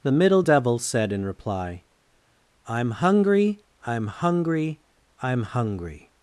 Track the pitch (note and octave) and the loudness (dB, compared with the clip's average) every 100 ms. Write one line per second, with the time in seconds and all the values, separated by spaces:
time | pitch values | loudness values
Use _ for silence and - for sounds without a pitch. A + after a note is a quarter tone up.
0 | C#3 C#3 F#3+ F#3+ D#3+ C#3+ B2 A#2 - A#2+ | 2 4 4 4 6 4 4 -2 -2 -2
1 | G#2+ G2+ G2 F#2+ A2+ F#2+ F2+ F2 _ _ | -2 -2 -6 -6 -6 -6 -6 -10 _ _
2 | _ _ _ _ _ _ - A2+ A#2+ G#2+ | _ _ _ _ _ _ -8 -4 -4 0
3 | F3 G#3 G3+ G3+ G#3 G#3 _ _ - A#2 | 2 4 4 2 2 -2 _ _ -6 -4
4 | G#2+ - F3 F3 E3 D#3+ D#3 D#3 _ _ | -4 -2 -2 0 0 -2 -4 -8 _ _
5 | _ _ B2+ B2+ G#2 B2 A2+ G2 F2 D2+ | _ _ -4 -2 -2 -2 -4 -4 -10 -14
6 | _ _ | _ _